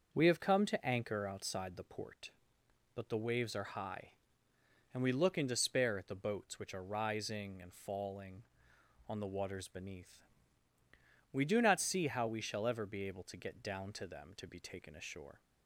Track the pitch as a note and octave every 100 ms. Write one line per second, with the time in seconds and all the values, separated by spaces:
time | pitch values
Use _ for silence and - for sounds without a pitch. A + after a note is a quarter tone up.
0 | _ C#3 E3 E3 - G3 G#3 - - B2
1 | A#2 G#2+ G2 F#2+ - F#2+ F#2 F2+ - -
2 | G2+ - - _ _ _ _ _ _ -
3 | A#2 A2+ A2+ A#2+ A2+ G#2 G2 A2 G2 F#2
4 | - _ _ _ _ _ _ _ _ B2+
5 | B2+ B2+ F3+ F3 C3+ A#2+ - C3 B2 G2
6 | - F#2+ G#2+ G2+ - - G#2+ F#2+ F#2 G#2
7 | A2 G#2+ G2+ G#2+ G2+ F#2+ F2 - - G2
8 | G2+ G2 F#2+ F#2+ - _ - - _ _
9 | - G#2+ G2+ G2 G2 F#2+ - F#2 F#2+ F#2
10 | F2+ - - _ _ _ _ _ _ -
11 | - - _ C3+ C#3+ A3+ A3+ F3+ - F#3+
12 | D3+ B2+ A2+ A2 - G#2+ A2+ A2+ G2 G2+
13 | G2 F#2 - F2+ G2 F2+ - F#2+ G2 -
14 | F#2+ D2+ D2 - F2+ F2+ - F2+ - D#2
15 | - - C#2+ - _ _